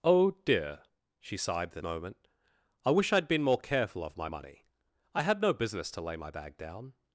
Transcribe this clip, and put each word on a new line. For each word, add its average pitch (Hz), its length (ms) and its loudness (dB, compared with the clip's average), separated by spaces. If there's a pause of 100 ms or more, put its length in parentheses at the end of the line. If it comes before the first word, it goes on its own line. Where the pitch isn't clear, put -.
"Oh, 180 280 6 (140)
dear," 76 360 0 (380)
she - 180 -10
sighed 87 340 -2
the 82 120 -10
moment, 85 440 -8 (580)
"I 131 60 4
wish 196 220 4
I'd 180 160 2
been 151 160 2
more 127 160 4
careful 110 420 -2
of 78 140 -10
my 80 120 -6
money. 73 380 -12 (500)
I 156 80 0
had 202 200 0
no 208 100 2
business 107 400 -4
to 87 100 -8
lay 82 140 -6
my 78 160 -10
bag 76 240 -12
down. 104 380 -14 (200)